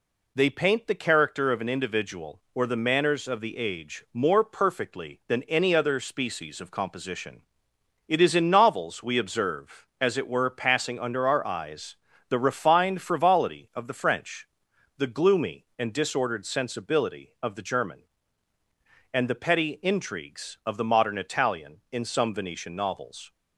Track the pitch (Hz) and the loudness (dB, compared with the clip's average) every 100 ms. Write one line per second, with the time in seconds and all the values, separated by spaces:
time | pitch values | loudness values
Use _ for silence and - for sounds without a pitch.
0 | _ _ _ 127 139 - 180 226 - 185 | _ _ _ 0 0 2 2 2 -2 -4
1 | - 156 143 - 135 117 113 135 127 110 | 4 4 4 0 0 0 -2 -2 0 -2
2 | 101 92 78 - _ 127 123 117 120 135 | -2 -8 -12 -16 _ -4 -2 0 2 2
3 | 147 143 131 117 113 127 113 85 78 - | 2 -2 -4 -6 -6 -4 -4 -6 -12 -16
4 | _ 120 143 208 214 - 190 - 104 92 | _ 0 4 4 2 0 -2 0 -10 -8
5 | 80 71 - 120 - 160 185 165 147 135 | -12 -14 -2 -2 0 0 4 2 2 -2
6 | - - 123 - 78 - 90 - 92 90 | -6 -6 -6 -6 -12 -12 -8 -4 -4 -6
7 | 87 90 - 60 _ _ _ _ _ _ | -10 -10 -10 -16 _ _ _ _ _ _
8 | - 160 175 170 170 190 226 120 82 - | -4 4 4 4 6 8 6 4 -8 -8
9 | 117 123 98 113 98 73 69 - _ _ | -2 -2 0 -2 -2 -2 -12 -20 _ _
10 | 127 120 110 123 127 - 131 127 - 120 | -2 -2 -2 -2 -2 0 0 0 0 -6
11 | 120 127 131 143 110 87 76 78 - - | -4 -2 0 0 -2 -6 -6 -12 -16 -18
12 | _ _ _ 123 135 - 156 170 185 185 | _ _ _ 0 0 2 6 6 4 -2
13 | - 165 170 180 107 73 71 127 120 131 | -4 2 4 4 2 -6 -12 -12 -10 -2
14 | 165 95 - - - _ _ _ _ _ | 0 0 -4 -18 -18 _ _ _ _ _
15 | 135 113 180 190 104 69 _ - 120 120 | -6 2 4 4 0 -6 _ -8 -4 -2
16 | 151 139 127 113 95 139 123 - 95 156 | -2 0 -2 -4 -4 -4 -4 -8 -2 0
17 | 104 76 67 _ 120 101 98 127 101 67 | 0 -6 -20 _ -8 -8 -4 -4 -4 -8
18 | _ _ _ _ _ _ _ _ _ _ | _ _ _ _ _ _ _ _ _ _
19 | _ 131 123 117 160 170 156 - 180 196 | _ -2 0 -2 0 0 0 -2 -2 -2
20 | - 92 71 - - - 110 104 113 113 | -4 -10 -10 -16 -16 -8 -8 -4 4 4
21 | 107 101 92 - 123 87 73 76 _ 123 | 4 0 -4 0 0 0 -10 -20 _ -6
22 | 117 - 117 104 92 82 - 87 101 87 | -4 0 0 -2 -6 -8 -10 -4 -4 -4
23 | 60 - - _ _ | -12 -16 -20 _ _